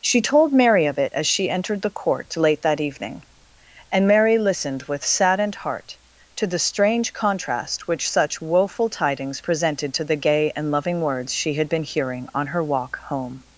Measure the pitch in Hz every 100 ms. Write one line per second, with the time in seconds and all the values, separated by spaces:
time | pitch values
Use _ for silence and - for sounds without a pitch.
0 | - 247 - 294 311 269 247 202 151 135
1 | 139 - 156 - 180 175 180 208 208 -
2 | - 131 - 165 156 151 160 151 147 -
3 | 104 160 - _ - _ - - - 190
4 | 196 208 220 226 202 180 143 135 - 143
5 | - - 185 190 208 - 151 113 - -
6 | _ _ _ - 185 170 - - 202 233
7 | 226 - 208 190 - 120 - - - 170
8 | - 190 151 - 160 175 196 - 226 -
9 | 151 139 135 135 - 160 165 147 143 -
10 | 151 156 151 151 151 - 151 147 175 175
11 | 156 131 127 - 156 147 151 165 151 156
12 | 131 127 127 139 143 170 156 135 123 -
13 | - 139 127 131 -